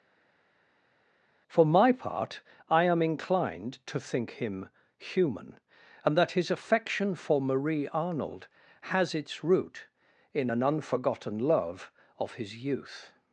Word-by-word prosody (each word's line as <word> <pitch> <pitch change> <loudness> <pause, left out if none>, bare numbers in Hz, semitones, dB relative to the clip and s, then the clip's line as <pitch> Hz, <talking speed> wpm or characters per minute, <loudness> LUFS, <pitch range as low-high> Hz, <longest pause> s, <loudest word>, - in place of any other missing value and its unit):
"For 165 - +6
my 185 +11 +7
part 255 - -5 0.3
I 160 +1 +6
am 170 -2 +4
inclined 160 - -1
to 145 - -5
think 125 -5 -5
him 95 -4 -5 0.3
human, - - -2 0.4
and 150 +2 +2
that 175 - +5
his 180 -2 0
affection 200 +1 +1
for 150 -3 +1
Marie 140 +3 0
Arnold 160 -2 -4 0.3
has 185 -2 +1
its 150 -1 -6
root 185 +4 +1 0.5
in 125 - 0
an 120 +2 0
unforgotten 135 -6 -1
love 95 - 0 0.3
of - - -5
his 115 +5 -10
youth. 140 -2 -6
155 Hz, 120 wpm, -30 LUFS, 130-175 Hz, 0.5 s, my